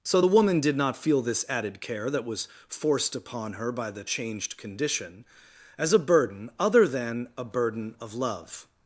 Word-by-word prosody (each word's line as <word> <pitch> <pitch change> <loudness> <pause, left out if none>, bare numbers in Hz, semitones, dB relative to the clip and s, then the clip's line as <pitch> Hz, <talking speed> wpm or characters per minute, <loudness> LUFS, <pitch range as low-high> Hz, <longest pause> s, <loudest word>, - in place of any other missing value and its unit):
So 185 - +4
the 180 - +7
woman 195 -4 +6
did 145 -1 +2
not 135 -2 +1
feel 150 -4 +2
this 120 -2 -1
added 105 -4 -3
care - - -5
that - - -2
was - - -5 0.2
forced 145 -4 0
upon 110 -4 -8
her 115 +4 -4
by 120 -3 -5
the 100 0 -12
changed 110 -2 -4
condition 110 - -4 0.5
as 160 +6 +1
a 220 - +9
burden 115 - +2
other 210 +2 +7
than 120 -4 -4
a 125 - -7
burden 115 -2 -3
of 115 -1 -12
love. 115 -9 -6
120 Hz, 185 wpm, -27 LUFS, 110-150 Hz, 0.5 s, a